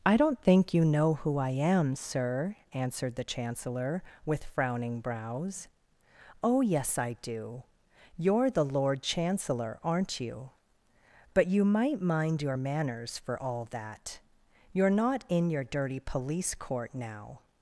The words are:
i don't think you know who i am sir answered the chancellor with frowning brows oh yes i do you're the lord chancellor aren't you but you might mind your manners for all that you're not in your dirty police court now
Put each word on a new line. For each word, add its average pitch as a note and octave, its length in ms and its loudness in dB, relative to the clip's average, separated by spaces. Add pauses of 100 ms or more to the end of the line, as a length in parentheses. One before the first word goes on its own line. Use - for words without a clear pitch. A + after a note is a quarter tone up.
i G3+ 140 6
don't D4 220 4
think F#3 340 6
you E3+ 100 6
know D#3 300 4
who D3 240 -2
i C3 140 0
am D3 440 2
sir C3 600 -4 (180)
answered B2+ 420 -4
the B2+ 80 -6
chancellor B2 760 -6 (240)
with D3+ 200 -2
frowning A#2+ 540 -2
brows A#2+ 680 -6 (760)
oh B3 180 4
yes E3+ 360 2
i A#2+ 240 -4
do A2+ 420 -8 (540)
you're G#3 320 2
the D#3+ 160 2
lord C#3 380 0
chancellor D3 840 -2
aren't E3+ 360 -2
you A#2+ 320 -8 (840)
but F3+ 140 4
you G3+ 180 4
might A3+ 340 2
mind D#3+ 420 0
your C3+ 140 -2
manners C3 640 -4
for - 240 -6
all A#2+ 300 -4
that G#2+ 480 -12 (520)
you're F#3+ 160 4
not A3+ 400 2
in F3 220 2
your C#3+ 140 -2
dirty C3+ 340 -4
police D3 560 -4
court A#2+ 400 -6
now A2+ 460 -10 (220)